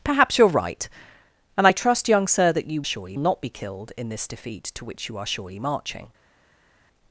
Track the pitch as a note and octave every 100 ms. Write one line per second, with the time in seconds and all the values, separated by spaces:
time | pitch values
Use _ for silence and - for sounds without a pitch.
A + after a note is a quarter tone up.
0 | - C#4 C4+ - G#3+ C#3+ F2 - - -
1 | - - _ _ _ - G3 F#3+ A#3+ A#3+
2 | - G#3 F#3+ - F3 D#3 - D#3 C#3 -
3 | F#2 G2+ D#3 F#3+ B2+ - G2+ F#2+ A2 -
4 | A#2 G#2+ - A2+ B2 G#2 - - A#2 -
5 | - G#2+ G2+ - F#2 F#2+ C3+ D3 - F#2+
6 | A2 _ _ _ _ _ _ _ _ _
7 | _